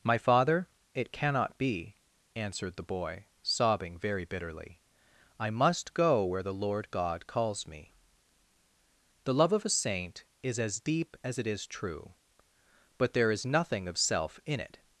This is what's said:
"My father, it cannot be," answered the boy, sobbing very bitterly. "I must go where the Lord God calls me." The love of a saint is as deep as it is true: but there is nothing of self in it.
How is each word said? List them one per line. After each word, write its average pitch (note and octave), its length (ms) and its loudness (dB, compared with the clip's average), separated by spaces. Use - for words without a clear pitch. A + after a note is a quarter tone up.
"My A#2 140 4
father, C3+ 500 4
it B2+ 180 -2
cannot C#3 460 0
be," G#2 380 -2
answered G2+ 400 -6
the F2+ 80 -10
boy, F2+ 420 -6
sobbing G2+ 540 0
very G2 280 -2
bitterly. E2 540 -8
"I A2 100 0
must C3 440 2
go D3 320 4
where F#2 180 -2
the F#2+ 100 -2
Lord G2+ 380 -2
God F2 360 -2
calls A2+ 400 -2
me." D#2 260 -16
The C3+ 100 0
love D#3+ 200 6
of G#3+ 120 0
a A3 40 -2
saint F2+ 560 -2
is B2 160 -2
as A2 200 -2
deep D#3+ 440 -2
as B2+ 140 -4
it A2+ 100 -2
is G#2 200 -4
true: - 460 -8
but B2 160 2
there A2+ 180 4
is G#2+ 140 -2
nothing B2+ 420 0
of E2+ 100 -6
self E2 480 0
in D3+ 140 -4
it. - 200 -12